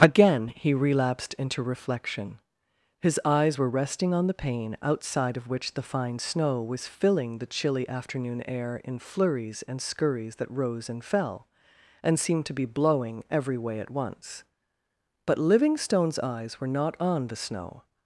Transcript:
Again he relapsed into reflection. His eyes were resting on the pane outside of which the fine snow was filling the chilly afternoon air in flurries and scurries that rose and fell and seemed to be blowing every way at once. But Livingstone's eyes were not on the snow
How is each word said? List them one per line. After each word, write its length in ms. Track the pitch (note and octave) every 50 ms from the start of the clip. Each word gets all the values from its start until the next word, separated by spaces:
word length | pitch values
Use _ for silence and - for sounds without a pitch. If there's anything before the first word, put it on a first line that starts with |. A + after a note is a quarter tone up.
Again 460 | D#3+ D#3+ - - G3+ G3 D#3 A#2+ A2
he 260 | A#2+ - - - D3+ C#3+
relapsed 640 | C3 C#3 C#3+ C#3 C#3 C3 B2+ B2+ - - - -
into 260 | - C3+ C3 - -
reflection. 760 | B2 B2 B2+ - - - B2+ A#2 - - - - G2+ G2 G#2+ - _ _ _ _ _ _ _ _ _ _ _ _
His 200 | - E3+ D3+ - -
eyes 360 | D3 D3 D3 D3+ D#3 C#3+ C3
were 100 | C3+ B2+
resting 460 | A#2 C3+ C#3+ C#3 - - F#3+ F3+ F3+
on 100 | F3 F#3
the 80 | F#3 F#3
pane 420 | - - C#3 A#2+ A#2 A2+ A2 G#2+ -
outside 560 | - C#3+ D3+ - - - - D3 C3 B2 A#2+
of 100 | B2+ A#2
which 280 | A#2+ B2+ B2+ - - _
the 80 | C#3 B2+
fine 340 | - - C3+ B2+ B2 A#2+
snow 460 | A#2+ - - - E3+ D#3 D3 C3 A#2+ A2+
was 240 | A2+ B2+ B2 -
filling 500 | - - - - G3 G3+ E3 B2 A#2 A#2
the 80 | A2 B2
chilly 420 | - - - - D3 C3+ C3 B2
afternoon 560 | - C3 B2+ B2 - - C3+ B2 B2 A#2+ A#2+ B2
air 300 | - B2+ B2 A#2+ A#2+ A#2+
in 200 | A#2 - C3 B2+
flurries 640 | A#2 - - - F#3 F#3+ F3+ D3 B2 A2+ A2 G#2+ - -
and 160 | - C3 C3
scurries 580 | - - - - D#3+ D3+ C3+ A#2 A2 A2+ A2+
that 120 | - B2+ -
rose 400 | A#2+ C3+ C3+ A#2+ A#2 A#2 A2+ -
and 160 | A#2 A#2+ -
fell 420 | - - G3+ F3 A#2+ F#2+ F#2+ - _ _ _ _ _ _ _ - _ _ _
and 180 | - E3 E3 D3+
seemed 280 | - - E3+ D#3+ D3
to 60 | - -
be 120 | C3+ C3+
blowing 580 | A#2+ A2+ C#3 D3 D#3 D#3 C3+ A#2+ A2+ A2+ A2 - _
every 300 | - D#3 B2+ C3+ C3 A#2+
way 200 | A2+ A#2 A2 A2
at 120 | G2+ -
once. 520 | B2 C#3+ C3 G2+ F#2 _ - - - - - _ _ _ _ _ _ _ _ _ _ _ _ _ _ _ _
But 100 | - D#3
Livingstone's 800 | - D#3 E3 G3+ A#3 C#4+ D4+ D#4 D4 - - G#3+ F#3 E3+ D#3+ D3+
eyes 420 | - - C3 A#2+ A2+ A2+ A#2 - -
were 80 | C3+
not 320 | B2+ C3 C#3 D3 E3 - -
on 280 | E3+ F3+ F3+ D3+ B2+
the 80 | A2+ A2
snow 480 | - - - A2+ F#2+ F2 F2 F2 - _ _ _ _ _